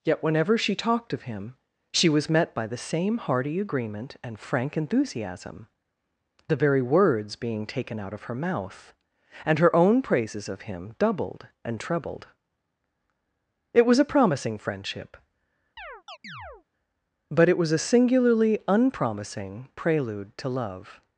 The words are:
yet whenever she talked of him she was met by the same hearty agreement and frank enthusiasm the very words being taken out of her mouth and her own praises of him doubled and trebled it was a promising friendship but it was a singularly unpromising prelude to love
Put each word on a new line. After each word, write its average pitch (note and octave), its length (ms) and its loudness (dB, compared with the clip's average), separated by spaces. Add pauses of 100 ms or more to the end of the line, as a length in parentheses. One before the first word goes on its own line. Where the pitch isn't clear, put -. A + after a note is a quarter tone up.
yet - 200 0
whenever D#3 340 2
she G#3+ 180 0
talked A#3 380 -2
of C3 100 -8
him A2 320 -10 (380)
she - 140 2
was D3+ 220 2
met D#3+ 240 2
by A2+ 140 -4
the A#2 100 -6
same F#3+ 400 -2
hearty D3 420 -2
agreement A#2+ 640 -6
and A2+ 160 -10
frank C3+ 380 -2
enthusiasm B2+ 920 -4 (800)
the D#3+ 80 2
very C#3 260 2
words B2 540 2
being A2 300 -4
taken A#2 340 -6
out G2 140 -8
of G#2 100 -12
her A#2+ 120 -6
mouth B2+ 580 -6 (520)
and D#3 140 2
her E3 160 6
own G3+ 260 6
praises A2 460 -2
of F#2+ 140 -8
him G2 380 -10
doubled E3+ 480 -2 (180)
and A#2 140 -6
trebled - 480 -6 (1500)
it A#3 120 8
was A#3+ 140 6
a D4 60 6
promising C#3+ 520 2
friendship - 600 -8 (2250)
but E3+ 180 6
it F3+ 80 4
was E3 140 0
a D#3+ 80 0
singularly A#3+ 880 4
unpromising A#2+ 1080 -2
prelude A#2 640 -2
to C3+ 100 -6
love G#2+ 520 -8 (160)